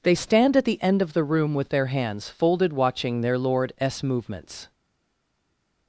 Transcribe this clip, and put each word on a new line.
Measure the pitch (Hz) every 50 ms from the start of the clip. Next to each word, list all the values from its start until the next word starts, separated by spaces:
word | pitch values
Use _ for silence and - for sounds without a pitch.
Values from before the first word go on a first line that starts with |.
| -
They | 180 175
stand | - - - 214 220 247 277 269
at | 269
the | 254 - 180 -
end | - 185 196 196
of | 190 156
the | - 170 156
room | 139 156 160 156 151 147
with | 139 135 -
their | - 139 135
hands | 127 135 139 123 110 104 104 - -
folded | - _ 165 175 175 170 185 180
watching | 151 135 127 127 - - - 127 120 120
their | 117 120 127 127
lord | 127 131 131 127 131 123 - _
s | 135 135 - -
movements. | - 135 127 120 110 - 101 87 - - - - - _ _ _ _ _ _ _ _ _ _ _ _ _ _ _ _ _ _ _ _ _ _ _ _